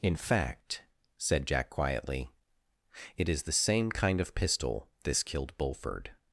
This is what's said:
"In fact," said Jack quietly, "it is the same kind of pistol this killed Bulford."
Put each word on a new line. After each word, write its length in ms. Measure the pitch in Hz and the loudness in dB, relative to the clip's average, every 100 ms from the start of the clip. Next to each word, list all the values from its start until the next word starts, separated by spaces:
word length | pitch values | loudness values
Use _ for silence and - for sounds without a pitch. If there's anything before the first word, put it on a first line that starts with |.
"In 140 | 98 | 2
fact," 680 | 80 - 113 65 - _ - - _ _ _ | 0 2 2 2 -6 _ -10 -10 _ _ _
said 280 | - 73 | 2 2
Jack 240 | 67 65 - | 2 -2 0
quietly, 640 | - 69 64 67 67 64 _ _ _ _ _ _ - - - | 0 0 0 -2 -4 -6 _ _ _ _ _ _ -18 -16 -2
"it 100 | 87 | 0
is 140 | 78 | 0
the 80 | - | 0
same 400 | - - 110 113 | 0 4 4 2
kind 300 | - 98 92 | 2 2 2
of 140 | 90 | 0
pistol 540 | - 92 - 62 55 - _ | 0 0 0 0 -2 -6 _
this 200 | - 69 | -2 -2
killed 340 | - 71 67 - | -2 -4 -6 -4
Bulford." 540 | 69 65 58 50 - - _ | -4 -2 -6 -8 -12 -18 _